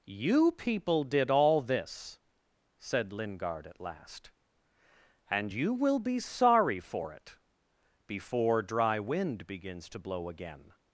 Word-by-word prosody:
"You 205 - +3
people 200 - -1
did 135 -1 +1
all 150 +3 +6
this," 130 0 -5 0.6
said 100 - -3
Lingard 95 -7 -7
at - - -21
last, - - -13 1.0
"and 100 0 -1
you 155 - -1
will 275 +1 +2
be 250 +2 -2
sorry 230 - +4
for 80 - -8
it - - -20 0.7
before 115 +2 0
dry 110 +2 +1
wind 130 - -4
begins 90 -3 -11
to - - -12
blow 90 -2 -7
again. 80 -5 -14
115 Hz, 125 wpm, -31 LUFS, -, 1.0 s, all